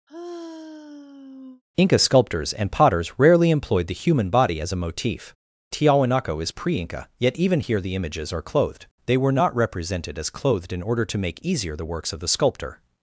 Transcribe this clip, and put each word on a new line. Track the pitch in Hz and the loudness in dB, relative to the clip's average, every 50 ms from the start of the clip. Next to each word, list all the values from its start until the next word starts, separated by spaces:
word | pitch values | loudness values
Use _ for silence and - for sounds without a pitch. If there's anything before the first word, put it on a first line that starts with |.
| _ _ 285 339 349 349 349 339 339 330 320 320 320 311 311 302 302 302 294 294 285 285 277 277 269 269 269 262 262 262 254 254 _ _ _ | _ _ -16 -14 -12 -10 -10 -10 -12 -12 -14 -14 -14 -16 -16 -16 -16 -16 -18 -18 -18 -18 -20 -20 -18 -18 -18 -18 -18 -18 -20 _ _ _ _
Inca | - 185 185 143 | 0 2 4 4
sculptors | - - - - 131 123 - - 82 71 - - | 2 2 4 4 4 4 2 -4 -6 -6 -6 -4
and | - 104 98 | -4 -4 -4
potters | - - 156 135 95 85 82 - - | 2 4 4 4 4 2 -2 -4 0
rarely | - 131 160 175 170 170 165 | 4 6 8 8 8 6 4
employed | 160 143 135 - 110 90 85 | 2 2 2 2 2 2 2
the | 87 87 | 0 -4
human | - - - 160 135 101 90 | -2 0 2 2 2 2 2
body | 113 123 131 98 85 78 | 2 2 2 2 0 -4
as | 78 85 | -4 -4
a | 95 | -4
motif. | 90 85 82 82 - - 120 85 - - - _ _ _ _ _ _ _ _ | -4 -4 -4 -6 -4 -4 -4 -4 -4 -10 -18 _ _ _ _ _ _ _ _
Tiahuanaco | - - 151 151 139 143 135 120 123 139 - - 80 78 | -4 2 4 6 6 6 4 4 2 0 0 -2 -4 -4
is | 82 - | -4 -6
pre | - - - 175 170 104 | -6 -6 -4 -2 -2 -2
Inca, | 82 - - 67 - _ _ | -4 -6 -8 -10 -10 _ _
yet | _ 120 127 - | _ 0 0 2
even | - 175 190 185 | 2 2 2 2
here | 151 - - 113 101 | 0 2 0 0 0
the | 90 95 92 | 0 -2 -2
images | 95 92 76 73 82 76 - | -2 -4 -4 -4 -6 -6 -4
are | 87 82 - | -6 -6 -6
clothed. | - - 151 113 73 - - - - _ _ _ | 0 2 2 2 2 -2 -10 -20 -20 _ _ _
They | - 123 | 0 2
were | 131 131 135 | 2 2 2
not | 135 135 175 - - | 2 2 2 2 2
represented | 120 113 - - 92 82 85 98 87 80 85 73 80 | 0 0 0 -2 -8 -6 -4 -4 -4 -4 -8 -8 -8
as | 76 - | -8 -8
clothed | - - - 139 117 92 87 - 92 | -8 -2 0 0 0 0 -2 -6 -8
in | 87 | -6
order | 87 107 120 117 110 | -4 -2 -2 -2 -2
to | - - | -2 -2
make | 104 95 87 - - - | -2 -2 -2 -4 -4 -4
easier | 170 190 135 98 82 76 | -4 -2 -2 -2 -6 -6
the | 78 | -6
works | 82 80 85 80 - - | -6 -6 -6 -6 -6 -8
of | - 78 | -8 -6
the | 87 | -2
sculptor. | 82 - - 151 127 - - 73 65 - _ _ _ _ _ | -2 0 2 2 0 0 -2 -10 -12 -12 _ _ _ _ _